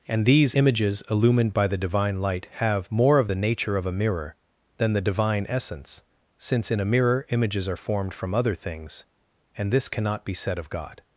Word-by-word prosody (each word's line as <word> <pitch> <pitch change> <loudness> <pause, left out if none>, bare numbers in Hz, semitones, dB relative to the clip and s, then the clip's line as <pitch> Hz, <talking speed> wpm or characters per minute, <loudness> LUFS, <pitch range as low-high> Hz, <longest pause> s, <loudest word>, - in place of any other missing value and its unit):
And 110 -1 -1
these 140 +2 +7
images 110 -8 +3
illumined 115 0 +3
by 100 -1 +2
the 100 0 -3
Divine 100 +1 -1
light 95 -1 -3
have 105 -3 -1
more 130 +6 +5
of 120 -7 +2
the 100 - -2
nature 105 0 -1
of 95 - -3
a 90 - -3
mirror 90 -6 -3 0.4
than 110 -1 +1
the 100 - +1
Divine 105 +1 0
essence: 120 - -2 0.3
since 120 -4 0
in 115 - 0
a - - -1
mirror 125 +5 +2
images 105 -5 -1
are 90 - -4
formed 100 -3 -4
from 95 0 -7
other 120 -2 +1
things, 80 -2 -8 0.5
and 100 -1 -4
this 135 +1 +4
cannot 105 -2 -3
be 95 - -5
said 90 0 0
of 80 -3 -10
God. - - -10
105 Hz, 200 wpm, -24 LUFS, 95-115 Hz, 0.5 s, these